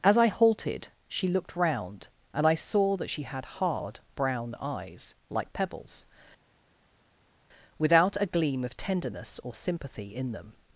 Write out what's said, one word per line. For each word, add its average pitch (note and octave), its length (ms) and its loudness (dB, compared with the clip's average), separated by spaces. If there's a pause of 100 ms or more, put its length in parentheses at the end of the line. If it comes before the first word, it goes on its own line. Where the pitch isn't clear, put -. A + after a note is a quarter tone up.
As G#3 140 6
I A#3 100 6
halted, - 600 2 (200)
she - 200 -4
looked F3+ 280 -2
round, A2+ 520 -2 (260)
and D3+ 140 2
I D#3+ 80 6
saw G3 420 2
that F3 120 -4
she - 140 -4
had C3 220 -8
hard, A#2+ 540 -4 (160)
brown B2 440 -2
eyes, F#2 540 -4 (160)
like - 240 -2
pebbles, - 540 -4 (1700)
without E3 420 6
a G3+ 60 4
gleam C#3+ 380 0
of - 120 -6
tenderness C#3 680 -4
or B2 120 -8
sympathy - 600 -6
in B2+ 180 -2
them. F#2 240 -10 (180)